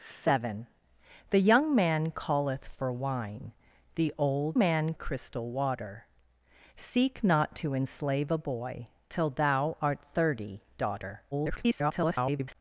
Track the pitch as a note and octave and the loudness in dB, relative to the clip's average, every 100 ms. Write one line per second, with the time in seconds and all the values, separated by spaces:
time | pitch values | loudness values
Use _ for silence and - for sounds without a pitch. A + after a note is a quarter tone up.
0 | - - E3 C3+ A#2 G#2 A#2 _ _ _ | -10 -2 2 2 0 -6 -10 _ _ _
1 | - - - G3 G3 A#3 D#4 C4 F3 D#3 | -20 -20 0 4 6 6 6 4 4 2
2 | D#3+ - - C#3+ C#3+ C3 - - C3 B2 | -2 -4 0 0 0 -4 -8 -6 -4 -2
3 | C3+ B2+ G#2 G#2+ D3 - _ _ _ - | -4 -4 -6 -10 -14 -16 _ _ _ -2
4 | D#3+ - C#3+ C#3 D3 D#3+ F3+ D#3+ D#3 D#3+ | -2 0 0 2 0 2 2 2 0 -2
5 | - C3+ - B2 A#2 B2+ C#3 B2 G#2+ G#2+ | -4 -4 -6 -8 -6 -2 -2 -2 -8 -12
6 | - _ _ _ _ _ - - - B3 | -20 _ _ _ _ _ -20 -14 -2 2
7 | C4 - G3+ D3+ D3+ - D#3 C3+ C3+ - | 0 2 2 4 2 -2 -2 -2 -2 -2
8 | C#3+ C#3 D3 D#3+ D#3 A#2+ B2 B2 A#2 _ | 0 0 0 -2 -2 -6 -6 -10 -14 _
9 | _ - D#3 C3 D3 C3+ D3+ - D3 C#3+ | _ -2 0 2 2 4 0 0 -2 -2
10 | - - E3 B2 G#2 G2 _ - A2+ G2+ | -4 0 0 0 -6 -10 _ -4 -4 -2
11 | G2 G2+ _ C#3+ D#3 - A#3 - D3+ - | -8 -12 _ -4 -2 0 0 2 0 2
12 | E3 C3+ B2+ C#3+ C3 - | 0 2 0 -2 -6 -8